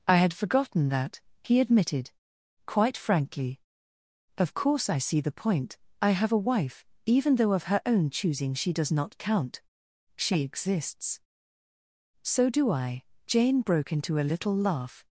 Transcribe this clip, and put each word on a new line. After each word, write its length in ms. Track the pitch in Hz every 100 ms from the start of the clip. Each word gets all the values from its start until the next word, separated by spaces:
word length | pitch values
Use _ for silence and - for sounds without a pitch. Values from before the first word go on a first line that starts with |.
| -
"I 100 | 180
had 160 | 180
forgotten 560 | - 190 262 269 175 139
that," 320 | 135 131 - - -
he 160 | - 247
admitted, 520 | 254 233 170 139 127 _ _ _ _ _
quite 320 | - - 233 -
frankly. 600 | - 175 139 - 127 131 _ _ _ _ _ _ _ -
"Of 160 | 175
course, 360 | - 277 294 -
I 80 | 147
see 240 | - 151
the 100 | 143
point. 460 | - 220 165 131 - - -
I 100 | 202
have 200 | 185 214
a 120 | 220
wife, 420 | 202 254 131 - _ -
even 300 | - 254 294
though 180 | 247 220
of 120 | 190
her 160 | 170 196
own 240 | - 220 151
choosing 440 | - 180 135 139
she 200 | 131 180
does 180 | 165 151
not 260 | 147 143 -
count." 440 | 202 214 127 - _ _ _ _ _
"She 260 | - - 175
exists." 760 | 139 - 190 185 - - - - _ _ _ _ _ _ _ _ _ _
"So 260 | - - 254
do 220 | 277 269
I". 320 | 139 127 123 _ - -
Jane 340 | 233 247 262
broke 320 | 214 165 -
into 260 | 151 - 151
a 80 | 143
little 280 | 165 208
laugh. 500 | 196 202 147 127 - _